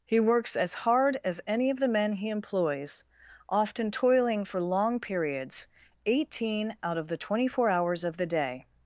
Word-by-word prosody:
He 225 - +4
works 230 +1 +4
as 180 - +2
hard 265 +3 +3
as 175 -2 0
any 235 +5 +1
of 270 -1 -2
the 270 - +2
men 210 -3 +1
he 205 +2 -4
employs, 175 -9 -1 0.4
often 215 +2 0
toiling 245 -3 +3
for 190 -1 -5
long 195 +7 +1
periods, 155 - -2 0.4
eighteen 225 -4 0
out 170 -1 -3
of 160 -1 -4
the 165 0 -4
twenty 220 +8 0
four 250 -3 +1
hours 175 -2 +1
of 170 -1 -4
the 180 - -1
day. 145 -7 -3
210 Hz, 175 wpm, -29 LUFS, 175-235 Hz, 0.4 s, He